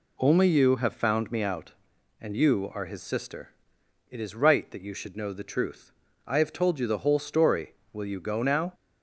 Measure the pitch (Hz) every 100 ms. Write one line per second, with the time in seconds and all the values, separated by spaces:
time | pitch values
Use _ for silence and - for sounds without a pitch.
0 | _ _ 135 175 190 156 131 127 117 -
1 | 113 110 113 113 101 87 - _ _ _
2 | _ _ 110 104 151 107 98 104 90 95
3 | - 123 - 80 - _ _ _ _ _
4 | _ 123 107 107 147 135 - 98 98 98
5 | 101 98 104 95 101 127 95 - - _
6 | _ _ - 139 151 - 180 151 117 104
7 | 147 147 - 160 160 90 76 _ _ 104
8 | 104 95 107 107 135 147 175 _ _ _